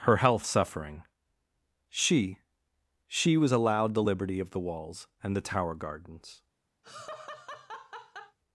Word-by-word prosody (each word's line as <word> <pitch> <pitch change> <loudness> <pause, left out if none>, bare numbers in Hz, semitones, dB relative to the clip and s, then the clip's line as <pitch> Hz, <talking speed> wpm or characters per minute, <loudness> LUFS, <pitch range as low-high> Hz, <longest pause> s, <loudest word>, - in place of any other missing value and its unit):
Her - - +7
health - - +4
suffering, 75 +1 -1 0.9
she 95 +1 +2 0.7
she 165 -2 +3
was 150 -4 +4
allowed 110 -2 +2
the 110 - +2
liberty 95 -2 -1
of 95 -1 -6
the 95 - -6
walls 85 -2 -8 0.2
and 100 0 -3
The 100 - -4
Tower 85 -5 -3
gardens. 80 +2 -13
95 Hz, 110 wpm, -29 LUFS, 80-105 Hz, 0.9 s, Her